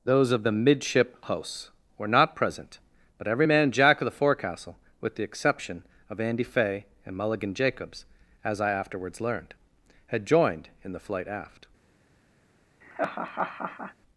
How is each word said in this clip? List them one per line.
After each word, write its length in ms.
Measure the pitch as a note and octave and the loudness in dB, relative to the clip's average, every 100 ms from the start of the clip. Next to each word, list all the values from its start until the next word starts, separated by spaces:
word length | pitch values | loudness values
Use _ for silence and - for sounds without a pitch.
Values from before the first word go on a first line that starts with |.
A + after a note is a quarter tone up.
Those 280 | - C3+ B2+ | 4 4 4
of 120 | B2 | 2
the 80 | A2 | 2
'midship 640 | G#2+ B2 C#3+ - C3+ A#2+ - | 4 4 4 2 2 2 -2
house 440 | - F2 - - - _ _ - | -6 -6 -6 -14 -18 _ _ -10
were 100 | G#2+ | 2
not 280 | A#2+ D#3+ | 4 2
present, 440 | - G#2 D#2+ - - _ _ _ _ | 2 -2 -4 -18 -20 _ _ _ _
but 100 | G#2 | -4
every 180 | A#2+ | 0
man 280 | D#3 D3+ D3 | 4 4 4
Jack 280 | A#2 C#3 C#3+ | 6 6 6
of 60 | |
the 60 | A#2+ | -2
forecastle, 680 | - C#3+ C3+ F#2+ E2+ - - _ _ | 0 2 2 -2 -8 -14 -18 _ _
with 140 | A2+ | -6
the 80 | - | -4
exception 600 | G2+ - D3 - - F2 - _ _ | -6 0 0 0 -8 -12 -14 _ _
of 120 | G2 | -6
Andy 220 | A2+ A#2 | -2 -2
Fay 420 | A#2+ B2+ G#2 G2+ - _ | 0 0 0 -2 -10 _
and 120 | - F#2+ | -12 -6
Mulligan 360 | G#2+ A2 G2+ | -4 -2 -4
Jacobs, 520 | F#2 C3 - E2 - - _ _ _ | 0 -2 -2 -14 -14 -20 _ _ _
as 160 | A2+ G#2 | -6 -2
I 100 | G#2 | 0
afterwards 480 | G2 G2+ G2 F2+ E2 | -2 -4 -8 -10 -6
learned, 360 | A#2 G#2 E2+ - _ _ _ _ _ | -6 -6 -10 -20 _ _ _ _ _
had 180 | A#2 | -6
joined 440 | G2+ E3 C#3 D#2+ - _ | 4 4 4 0 -12 _
in 100 | G2+ | -12
the 60 | F2 | -12
flight 280 | - F#2+ F2+ | -6 -6 -6
aft. 400 | G#2 D#2 - - _ _ _ _ _ _ _ _ _ _ _ - - - - - - - - - - - _ _ | -8 -10 -20 -20 _ _ _ _ _ _ _ _ _ _ _ -20 -6 -6 -6 -10 -6 -8 -6 -12 -10 -16 _ _